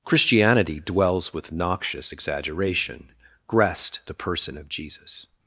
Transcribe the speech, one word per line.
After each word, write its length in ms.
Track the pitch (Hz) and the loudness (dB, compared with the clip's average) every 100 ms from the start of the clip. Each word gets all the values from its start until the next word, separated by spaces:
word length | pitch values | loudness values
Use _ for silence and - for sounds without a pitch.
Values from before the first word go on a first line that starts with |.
Christianity 760 | - 160 - 113 107 120 82 76 | 2 2 6 6 6 6 2 -4
"dwells 520 | 76 92 92 92 - | -2 2 2 2 -4
with 200 | 80 - | -8 -6
noxious 600 | 80 87 92 - 73 - | -4 -2 -2 -4 -8 -10
exaggeration 1000 | - - 71 71 80 98 85 - 62 - _ _ _ - | -8 -6 -4 -4 -2 -2 -2 -4 -10 -18 _ _ _ 0
grest 520 | 113 101 85 - - - | 4 4 2 -6 -6 -12
the 80 | |
person 420 | 82 - 85 - 71 | -8 -4 -4 -4 -10
of 140 | 71 | -10
Jesus." 580 | - 76 - - - - _ | -10 -10 -14 -8 -8 -8 _